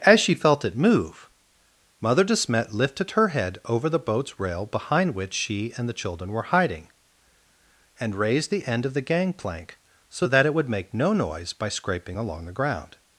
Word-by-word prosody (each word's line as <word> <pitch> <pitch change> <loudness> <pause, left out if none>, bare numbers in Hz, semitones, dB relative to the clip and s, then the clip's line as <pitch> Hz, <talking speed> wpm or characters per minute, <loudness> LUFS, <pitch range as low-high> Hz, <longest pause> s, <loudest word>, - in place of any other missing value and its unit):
As 205 +3 +10
she 200 -4 +4
felt 145 -5 +3
it - - -3
move, - - +2 0.7
Mother 120 +11 +4
De 225 +3 +2
Smet 115 - +1
lifted 135 - -1
her 220 0 +4
head 95 - -3
over 115 +6 0
the 165 +1 +1
boat's 120 +3 -3
rail 95 +1 -4
behind 155 - 0
which 95 -2 -7
she 110 +4 -2
and 120 -1 -3
the 120 - -4
children 90 -3 -7
were 115 +1 -4
hiding, 155 - +1 1.1
and 110 -3 -4
raised 110 +9 +1
the 200 -3 -2
end 120 +1 -1
of 135 0 -4
the 145 - 0
gangplank 165 - -3 0.3
so - - -1
that 135 +3 +6
it 150 - 0
would 160 -5 +1
make 95 -4 -4
no 155 - +2
noise 85 - -2
by 110 +2 -5
scraping 90 -2 -5
along 85 -8 -7
the 90 - -13
ground. - - -3
120 Hz, 190 wpm, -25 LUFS, 100-160 Hz, 1.1 s, As